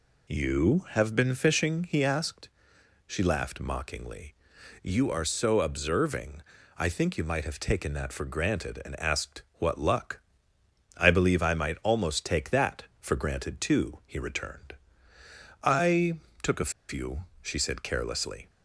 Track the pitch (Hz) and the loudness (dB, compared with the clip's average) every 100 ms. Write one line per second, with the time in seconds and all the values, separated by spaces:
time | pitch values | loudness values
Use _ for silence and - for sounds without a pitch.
0 | _ _ _ 78 67 67 85 175 - 110 | _ _ _ -2 2 4 4 4 2 0
1 | 107 113 127 131 160 151 156 160 175 151 | 2 2 2 2 2 4 0 -2 0 2
2 | 139 139 165 - - _ _ _ _ _ | 2 0 -4 -8 -20 _ _ _ _ _
3 | _ - 87 73 62 - 65 64 - 55 | _ 0 2 2 -2 -6 -6 -6 -6 -10
4 | 60 52 76 _ _ - - - - 95 | -10 -12 -16 _ _ -20 -20 -12 -2 0
5 | 135 80 80 - 113 110 80 69 73 87 | 2 0 -2 0 2 4 2 -2 0 0
6 | 156 64 64 71 - - - - 85 - | 0 -2 -8 -14 -20 -20 -20 -4 -4 0
7 | 170 - 80 80 76 - - 101 78 73 | 0 0 -2 -2 -4 -6 0 0 0 -4
8 | 67 - 67 73 87 101 - - - - | -6 -6 -6 -2 0 -2 -4 -10 -10 -4
9 | 80 76 - - - _ 82 - 80 117 | -2 -2 -4 -12 -20 _ -2 0 0 0
10 | - - _ _ _ _ _ _ _ - | -4 -14 _ _ _ _ _ _ _ 6
11 | 87 90 92 87 82 82 78 82 104 113 | 6 8 6 4 2 2 -2 -2 0 2
12 | 85 - - 82 - 131 135 - - _ | 0 -2 -2 -2 2 0 0 -4 -20 _
13 | - 67 76 67 73 65 - 139 - - | -4 -2 -2 -4 -6 -8 0 0 0 -6
14 | _ 76 60 - - - - - _ _ | _ -8 -6 -8 -10 -14 -20 -20 _ _
15 | - - - - - - 139 139 175 175 | -20 -20 -20 -20 -20 -2 2 4 4 4
16 | 175 165 - - - - - - - 67 | 2 -2 -10 -6 -2 0 -2 -6 -8 -6
17 | 62 71 90 - - - - 64 - 62 | -6 -6 -8 -14 -8 -4 -4 -4 -4 -2
18 | 58 60 - 50 - _ | -2 -4 -6 -8 -18 _